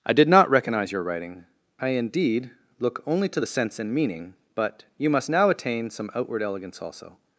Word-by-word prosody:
I - - +3
did 150 +1 +7
not 190 +2 +9
recognize 115 -7 +2
your 95 -2 -3
writing; 85 0 -7 0.3
I 130 - -2
indeed 125 0 -1 0.3
look 120 0 -3
only 185 +6 0
to 155 - -3
the - - -2
sense 115 -5 -3
and 110 -1 -5
meaning, 90 - -3 0.2
but - - -4
you 150 +2 +1
must 135 -1 +1
now 190 +6 +5
attain 120 -9 -2
some 110 -1 -9
outward 120 -3 -3
elegance 95 -3 -7
also. - - -13
120 Hz, 195 wpm, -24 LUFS, 100-150 Hz, 0.3 s, not